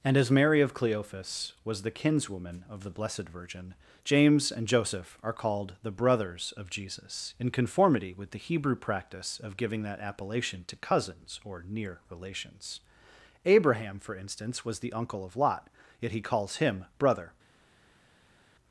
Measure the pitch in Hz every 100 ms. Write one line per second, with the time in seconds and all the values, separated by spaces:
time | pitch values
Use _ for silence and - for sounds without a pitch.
0 | 139 135 120 135 151 151 139 - 117 107
1 | 101 95 95 - - - 110 101 107 -
2 | 156 156 - 95 87 87 90 104 95 87
3 | 104 - 82 87 87 92 92 - _ _
4 | - 143 147 147 127 - 110 120 104 98
5 | 87 - 110 - 113 101 98 90 113 98
6 | 123 123 95 87 - - 92 - 95 -
7 | - - - - 123 131 117 - 196 120
8 | 95 92 98 104 - 170 143 120 - 98
9 | - 92 - - 110 95 117 110 104 101
10 | 101 - 98 117 - 92 87 - - 180
11 | 101 - - - 104 90 87 107 101 85
12 | _ 85 95 95 - 98 - - _ _
13 | - - - _ 180 214 156 110 110 98
14 | - 95 98 - 110 123 117 110 120 110
15 | 117 107 92 107 143 95 _ _ - _
16 | 117 110 - 117 98 - 147 95 90 _
17 | 139 104 85 _ _ _ _ _ _ _
18 | _ _ _ _ _ _ _